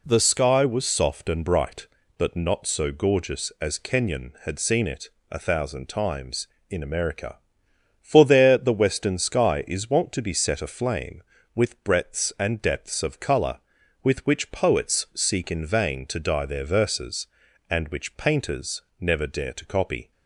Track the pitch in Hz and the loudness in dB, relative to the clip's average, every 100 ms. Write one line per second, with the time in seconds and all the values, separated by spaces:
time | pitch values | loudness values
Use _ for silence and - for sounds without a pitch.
0 | - 113 - - 127 131 139 117 - - | 4 4 4 2 4 4 4 0 -2 0
1 | 76 - - 82 82 85 65 - - _ | 0 0 -4 -2 2 2 2 -8 -20 _
2 | _ _ 85 85 85 101 - - 76 71 | _ _ -2 0 -2 -2 -4 -4 -4 0
3 | 98 98 - 69 - - 78 - - 127 | 0 0 -2 -8 -8 -6 -6 -6 -4 -2
4 | 113 69 64 - - 76 - 113 95 67 | -2 -4 -10 -12 -10 -6 -2 0 -2 -6
5 | - _ _ 82 - 82 71 67 65 - | -14 _ _ -8 -2 -2 -2 -8 -8 -4
6 | 104 71 64 60 - _ _ 90 71 82 | -4 -4 -8 -12 -12 _ _ -8 -4 -2
7 | 85 - - - _ _ _ _ _ _ | -4 -6 -14 -14 _ _ _ _ _ _
8 | - 156 139 135 131 127 127 104 101 - | 6 8 10 8 8 6 4 2 2 2
9 | 104 90 - 127 113 73 - 92 110 143 | -2 -2 -2 2 2 0 -4 -6 0 -2
10 | 127 - 101 82 - 73 78 - 123 95 | 0 -6 -6 -4 -2 -4 -8 -6 -4 -4
11 | - - _ _ _ - 120 - - 90 | -6 -16 _ _ _ -2 -2 -2 0 0
12 | - - - - 101 113 - 71 - - | 0 -8 -8 -4 -4 0 -2 -2 -6 -6
13 | 78 - - 135 69 62 _ _ _ _ | -6 -6 -2 0 0 -6 _ _ _ _
14 | 131 131 - 147 - - 180 92 - - | -2 0 0 -2 -2 0 2 2 0 -6
15 | - - - 98 87 82 78 110 92 67 | -6 -4 -2 -2 -4 -6 -2 0 0 -4
16 | 65 87 80 76 69 71 71 98 104 - | -8 -6 -2 -2 -2 -6 0 0 0 -4
17 | 60 - - _ _ _ _ 85 76 73 | -8 -10 -12 _ _ _ _ -4 -2 -8
18 | - - 151 151 - 67 - - _ _ | -10 -2 0 0 -2 -8 -8 -12 _ _
19 | 87 78 76 76 67 - - 98 92 62 | -2 -2 -2 -4 -6 -10 -4 -4 -2 -6
20 | - _ | -12 _